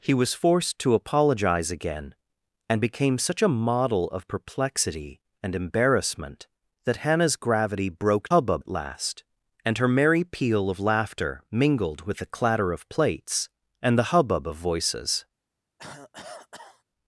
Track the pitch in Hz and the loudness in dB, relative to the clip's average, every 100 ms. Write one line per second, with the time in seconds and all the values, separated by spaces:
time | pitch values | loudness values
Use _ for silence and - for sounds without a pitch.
0 | - 131 123 - 170 175 - - 135 110 | 2 2 2 2 2 2 0 -2 2 2
1 | - 147 151 117 101 87 82 85 87 76 | 2 2 4 4 2 2 -2 -6 -6 -8
2 | 69 - _ _ _ _ - 113 117 - | -12 -18 _ _ _ _ -4 -2 -2 0
3 | 139 127 - 175 208 120 117 120 127 101 | 0 0 -2 0 2 2 0 0 2 0
4 | 85 92 - 101 - - 135 - - 80 | 0 -4 -8 -10 -8 -4 -2 -2 -4 -4
5 | 73 - _ _ 98 90 90 113 127 120 | -12 -16 _ _ -6 -4 -2 2 4 2
6 | - - 69 - - _ _ _ - 117 | 0 -6 -12 -14 -20 _ _ _ -4 -2
7 | 147 160 170 - 117 110 110 98 98 82 | 0 2 2 0 0 0 0 -2 -4 0
8 | 104 104 - 175 110 78 - 90 71 - | 2 2 4 2 2 -2 -2 -6 -6 -8
9 | - - _ _ _ _ 113 110 127 127 | -10 -10 _ _ _ _ -4 2 2 4
10 | 151 165 175 - 127 107 95 92 101 110 | 4 2 0 -2 0 2 2 0 2 2
11 | 107 - 78 65 _ 107 147 139 87 71 | 0 -4 -6 -6 _ 0 2 2 0 -4
12 | 85 98 - - 117 110 95 85 - - | -8 -6 -8 -2 0 2 0 -2 -6 0
13 | 143 78 - - - _ _ _ 123 120 | 0 0 -6 -6 -6 _ _ _ 0 2
14 | 113 175 123 87 76 78 87 82 - 58 | 4 2 2 -2 -2 -6 -2 -2 -2 -6
15 | - - - _ _ _ _ _ - 147 | -6 -6 -8 _ _ _ _ _ -20 -20
16 | 139 - - - - - - _ _ _ | -20 -20 -18 -18 -20 -20 -20 _ _ _